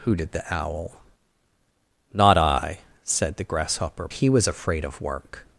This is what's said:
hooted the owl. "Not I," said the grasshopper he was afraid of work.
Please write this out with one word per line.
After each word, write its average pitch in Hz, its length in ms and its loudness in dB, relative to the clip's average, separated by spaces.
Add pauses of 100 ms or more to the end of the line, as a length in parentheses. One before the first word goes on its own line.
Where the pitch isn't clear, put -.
hooted 87 280 0
the 82 120 -6 (100)
owl. 80 480 -6 (1120)
"Not 101 240 8
I," 78 440 0 (220)
said - 340 -4
the 95 80 -6
grasshopper 80 640 -4
he 135 220 0
was 127 180 4
afraid 82 360 -4
of 69 180 -10
work. - 460 -10 (120)